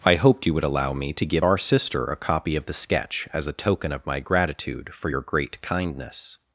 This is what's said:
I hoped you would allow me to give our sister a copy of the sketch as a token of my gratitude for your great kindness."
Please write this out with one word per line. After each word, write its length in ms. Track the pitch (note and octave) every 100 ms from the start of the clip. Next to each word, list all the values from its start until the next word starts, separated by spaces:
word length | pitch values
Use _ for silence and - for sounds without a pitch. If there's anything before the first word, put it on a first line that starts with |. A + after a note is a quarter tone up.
I 120 | F#2
hoped 300 | F2 C3+ B2+
you 80 | E2+
would 100 | D#2
allow 300 | D2 C#2 C2+
me 200 | C2+ C#2
to 120 | D#2
give 200 | D2+ D#2+
our 160 | F2 F#2+
sister 460 | - C3+ - -
a 120 | B1 D2+
copy 380 | - D#2+ -
of 120 | D2+ -
the 60 |
sketch 560 | - - D#2+ - - -
as 140 | D#2+ D2
a 60 |
token 400 | - G#2+ F#2+ D#2
of 140 | C#2 -
my 140 | C#2
gratitude 760 | C#2 F2+ F2 D2 - B1 -
for 160 | - E2
your 140 | C2+
great 400 | - D#2+ C#2 -
kindness." 760 | - F2+ F2+ C2+ B1 - - - _